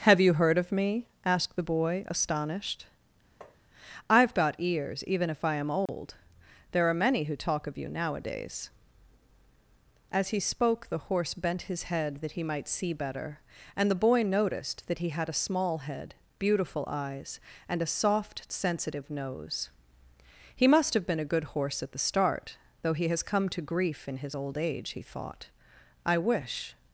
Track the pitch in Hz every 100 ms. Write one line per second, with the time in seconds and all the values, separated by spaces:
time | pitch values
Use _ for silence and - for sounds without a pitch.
0 | - 190 185 156 165 165 175 196 196 220
1 | 240 _ 185 180 - - 170 160 160 180
2 | - - - 151 151 185 - - - _
3 | _ _ _ _ - _ _ - - -
4 | - 220 247 - 151 - 175 165 139 127
5 | - 185 170 151 160 151 147 156 196 -
6 | - - - - - - - 180 170 170
7 | 214 269 151 147 - 151 - 143 131 156
8 | 165 143 - - 50 - - _ _ _
9 | - _ _ _ _ _ _ _ _ _
10 | _ 190 190 208 - - 233 226 - 165
11 | - 185 170 - 170 180 - 175 - 170
12 | 151 143 156 - 160 147 - - 175 151
13 | 139 131 127 151 _ - - - 202 185
14 | 220 247 208 196 208 87 - - - 170
15 | 170 151 160 147 - 185 185 160 135 139
16 | 151 - _ _ 202 208 180 151 - 147
17 | 139 139 - - - - - 175 165 -
18 | 208 208 208 - - - 185 170 - 147
19 | 139 143 135 139 160 156 - - _ -
20 | - - - - - - 254 311 285 214
21 | 175 160 151 165 156 147 143 - 135 143
22 | - 190 185 - - - _ _ 165 156
23 | 165 170 - 202 190 - 151 170 180 147
24 | - 131 143 143 139 143 165 131 - -
25 | - - - - - _ - - - _
26 | - 170 185 220 120 - - - _